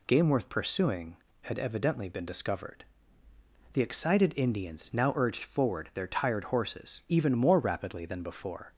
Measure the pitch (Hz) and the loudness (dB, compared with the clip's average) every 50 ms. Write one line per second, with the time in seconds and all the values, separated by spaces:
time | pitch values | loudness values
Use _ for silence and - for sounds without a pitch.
0 | _ - 123 147 175 156 143 120 - - - - - - - - 190 147 98 87 | _ 4 4 6 6 6 4 2 0 -2 -4 -2 -2 0 0 0 0 0 0 -2
1 | 82 82 85 _ _ _ _ _ - - 113 - - 117 110 107 101 151 143 127 | -6 -10 -14 _ _ _ _ _ -6 -6 -4 -4 -4 -4 -2 0 0 0 0 0
2 | 101 90 - 101 87 87 87 - - - 101 - - - - _ - - _ _ | -6 -6 -6 -6 -6 -4 -6 -4 -2 -2 -4 -4 -6 -14 -14 _ -20 -20 _ _
3 | _ _ - _ - - - - - _ _ - - - - 135 117 - - - | _ _ -20 _ -20 -20 -20 -20 -20 _ _ -20 -20 -4 0 0 0 0 -2 -2
4 | - 160 190 208 202 160 - 147 131 123 110 101 95 85 80 78 - - - 117 | 2 2 4 6 4 4 4 0 0 0 0 -2 -4 -6 -8 -12 -12 -4 0 2
5 | 123 139 - 147 127 117 101 - - - - - 135 117 92 80 78 - _ 98 | 2 2 2 2 0 0 0 -4 -10 -4 0 2 2 2 2 -2 -6 -8 _ -6
6 | 95 - - - - 131 113 104 - - - 120 107 - - - - - - - | -6 -4 -2 0 0 2 0 0 -2 0 0 0 0 -2 -6 -8 -10 -10 -12 -12
7 | _ - 175 165 147 147 127 117 120 151 190 170 117 101 87 - - 92 - 87 | _ 0 2 2 4 4 2 4 4 4 4 4 4 0 -2 -2 -6 -8 -8 -8
8 | 85 85 92 90 87 85 - - - 98 85 - 92 - _ | -8 -6 -8 -6 -6 -8 -10 -8 -8 -8 -8 -8 -12 -16 _